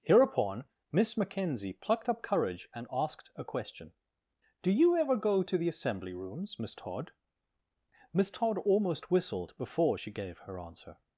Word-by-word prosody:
Hereupon 115 - +5 0.3
Miss 220 +8 +4
Mackenzie 180 - -2
plucked 225 - -1
up 230 -1 0
courage 90 - 0
and 120 0 -8
asked - - -3
a - - -7
question. - - -7 0.7
"Do 185 - +3
you 340 - +6
ever 295 -5 +3
go 205 -4 +3
to 185 0 0
the 170 0 -1
assembly 115 - -2
rooms, 150 - -7
Miss - - -3
Todd?" - - -8 1.0
Miss 195 0 +3
Todd 225 -2 0
almost 195 -6 +1
whistled 180 - +1
before - - +1
she 105 - -7
gave 95 -5 -8
her 95 -2 -11
answer. 85 -2 -12
180 Hz, 155 wpm, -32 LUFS, -, 1.0 s, you